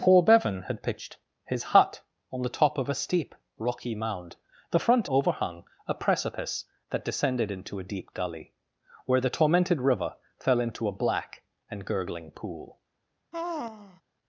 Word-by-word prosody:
Paul 185 -1 +8
Bevan 165 - +5
had - - -5
pitched - - -5 0.3
his - - -2
hut - - +7 0.3
on 130 - -4
the 125 - 0
top 150 +2 +3
of 135 - -2
a 140 - +1
steep 175 +3 -1 0.2
rocky 120 +1 -2
mound, 105 -6 -5 0.4
the 170 - +4
front 235 -4 +3
overhung 130 -10 0 0.2
a - - -1
precipice - - -1 0.3
that - - -2
descended 125 -6 0
into 100 +1 -6
a - - -5
deep 95 0 -8
gully, 85 -3 -6 0.5
where 130 0 +3
the 130 - +2
tormented 175 +1 +3
river 125 -8 +1 0.2
fell 125 -2 +3
into 115 -2 -2
a 100 - 0
black 95 - -2 0.3
and 100 -2 -8
gurgling 85 -4 -4
pool. - - -10
120 Hz, 150 wpm, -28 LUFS, 95-145 Hz, 0.5 s, Paul